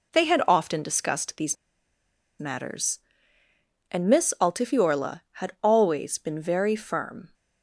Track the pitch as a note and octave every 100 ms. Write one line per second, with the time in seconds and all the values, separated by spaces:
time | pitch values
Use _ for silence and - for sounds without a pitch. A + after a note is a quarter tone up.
0 | _ D#4+ E4 E4+ - F3 - D#3+ - -
1 | - C#3 - - D3+ - _ _ _ _
2 | _ _ _ _ D3 B2+ - - - -
3 | _ _ _ _ _ _ _ _ _ F3+
4 | F3+ D4 - - F3 - A#3+ C4 E3+ C#3+
5 | A#2 - _ - F#3 _ G#3+ A3+ G3 D3
6 | - - - D#3 D#3+ F3 G3+ G#3+ - D#3+
7 | A#2+ B2+ - _ _ _